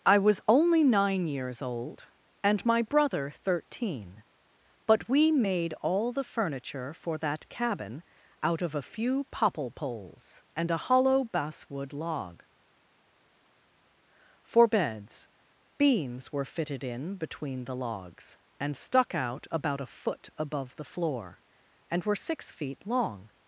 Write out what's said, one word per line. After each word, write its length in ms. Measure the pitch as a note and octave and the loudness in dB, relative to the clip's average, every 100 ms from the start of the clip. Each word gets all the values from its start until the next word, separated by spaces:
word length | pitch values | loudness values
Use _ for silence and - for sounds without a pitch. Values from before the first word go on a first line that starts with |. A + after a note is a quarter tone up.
I 140 | - G3+ | 6 6
was 240 | G3+ G3+ - | 6 4 6
only 360 | B3+ E4+ E4 | 6 6 6
nine 440 | C#4+ G#3+ G3 F#3+ E3 | 6 6 4 2 0
years 340 | C#3 B2+ B2+ | -2 -4 -4
old 460 | C3 A#2+ C3 G#3 - _ _ _ | -4 -4 -6 -10 -20 _ _ _
and 220 | G3+ G#3 | 2 2
my 160 | A#3 A3+ | 2 0
brother 480 | A3+ D4 D4 D#3+ C#3 | 2 2 2 0 -4
thirteen, 960 | - - F3 _ - A3+ C3+ F#2 F#2+ - _ _ _ _ _ - | -4 -2 -2 _ -6 -4 -4 -8 -16 -20 _ _ _ _ _ 2
but 200 | A3 - | 2 4
we 240 | C#4 D#4 | 4 4
made 440 | D#4 G3+ F#3 E3+ D#3 | 4 2 2 -2 -2
all 300 | D#3 F#3+ A#3 | 0 0 0
the 120 | B3 | -4
furniture 680 | C4 - F#3 C3+ - C#3 B2+ | -4 -2 -2 -2 -6 -8 -8
for 280 | D#3+ - D#3 | -6 -6 -2
that 280 | D3+ D3+ - | -2 -4 -8
cabin 520 | - A#3+ F3 G2+ C3 _ _ _ _ | -4 -2 -2 -6 -10 _ _ _ _
out 220 | E3 E3 | -2 0
of 100 | E3+ | -2
a 80 | C#3+ | -4
few 440 | - - A#3 C4+ C#4 | -6 -6 -2 -2 -4
popple 400 | - G#3+ - C#3 | 0 0 0 -8
poles 720 | - C#3 A#2 F#2 - - - _ | -6 -6 -6 -10 -16 -20 -20 _
and 160 | - E3 | -4 -2
a 180 | E3 - | -2 2
hollow 340 | B3+ C4 C4+ | 4 4 2
basswood 680 | B3 E3+ D3 - - C#3 C#3 | 0 -2 -4 -8 -10 -8 -8
log. 480 | C#3+ E3 D3+ F#2 E2+ _ _ _ _ _ _ _ _ _ _ _ _ _ _ _ _ _ _ _ _ | -6 -4 -4 -6 -12 _ _ _ _ _ _ _ _ _ _ _ _ _ _ _ _ _ _ _ _
For 240 | _ A#3 A#3 | _ 6 6
beds, 640 | G#3+ C#3 A2 G#2 - - _ _ _ _ _ | 6 2 -2 -10 -14 -16 _ _ _ _ _
beams 560 | C#4+ A3+ C3+ B2 - | 4 4 0 -6 -6
were 120 | C#3+ | -4
fitted 380 | C#3 - D3+ C3+ | -4 -4 -4 -4
in 340 | C3 A#2+ D#3+ G3 | -6 -6 -6 -6
between 480 | - - C#3+ C3 | -8 -6 -6 -4
the 100 | B2+ | -6
logs 640 | B2+ B2 G#2 F2+ - - - _ _ | -4 -4 -4 -8 -16 -20 -20 _ _
and 160 | C#3+ | -4
stuck 380 | C#3+ - C4 - | -4 0 2 2
out 320 | E3+ B2+ B2+ - | -2 -4 -6 -6
about 300 | D#3 D3+ C#3 | -4 -2 -4
a 100 | B2+ | -8
foot 380 | - - - - - | -6 -6 -6 -12 -8
above 400 | D3+ D3 C3 - | -6 -4 -6 -12
the 100 | C#3+ | -12
floor 540 | - E3 B2+ F#2 G2+ _ _ _ _ _ | -4 -2 -4 -8 -16 _ _ _ _ _
and 120 | F3 G#3+ | -2 0
were 100 | G#3 | -2
six 340 | - D#4+ - | -4 -6 -8
feet 360 | - C3+ C3+ G3 | -8 -8 -8 -4
long. 420 | B3 F#3 G2+ G2+ _ | -2 -2 -6 -16 _